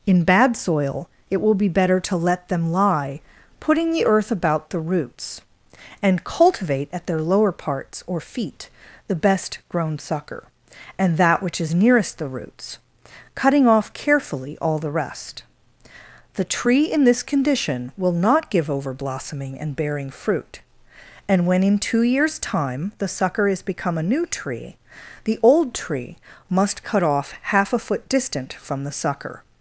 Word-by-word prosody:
In 180 -3 +5
bad 230 +8 +5
Soil, 150 -1 -2 0.2
it 190 0 0
will 215 0 +4
be 205 0 +1
better 185 0 +3
to 185 0 -2
let 180 +1 -1
them 165 -3 -1
lie, 165 -7 +1 0.4
putting 325 +1 +2
the 330 - +1
Earth 215 +1 +3
about 155 -6 -1
the 175 - -3
Roots, 160 -6 -4 0.6
and 190 -3 +2
cultivate 170 - +2
at 175 -1 -8
their 160 -3 -2
lower 195 +5 +3
Parts, 145 -5 -7
or 175 -1 -3
Feet, 230 +9 -9 0.4
the 195 - -1
best 195 +3 0
grown 160 -3 -3
Sucker, 150 -2 -8 0.5
and 180 -4 +2
that 175 +1 +4
which 180 -1 -3
is 165 0 -2
nearest 225 +1 +4
the 155 - -6
Roots, 130 -2 -11 0.6
cutting 270 -1 +5
off 220 -2 +4
carefully 150 - -1
all 160 -2 -1
the 155 0 -5
rest: 155 0 -6 0.9
The 190 - -2
Tree 245 - +3
in 310 -2 +2
this 245 -1 +5
Condition 260 - 0
will 180 -2 0
not 230 - +3
give 165 -7 0
over 135 -2 -4
blossoming 135 0 -8
and 150 -2 -6
bearing 145 -2 -4
Fruit; 135 - -5 0.7
and 190 -3 +3
when 185 +1 +3
in 200 +1 +4
two 230 +2 0
Years 280 +6 +2
time 155 - -3
the 200 - -3
Sucker 190 +3 0
is 190 -2 -1
become 180 -3 -4
a - - -3
new 265 - 0
Tree, - - -7 0.5
the 220 -1 0
old 265 +2 +6
Tree 150 +3 -6 0.3
must 195 +2 +1
cut 200 -6 0
off 145 -2 0
half 200 +1 +2
a 240 - +2
Foot - - -5
distant 245 - -2
from 140 -1 -7
the 145 - -6
Sucker. 140 0 -5
180 Hz, 165 wpm, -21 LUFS, 155-215 Hz, 0.9 s, old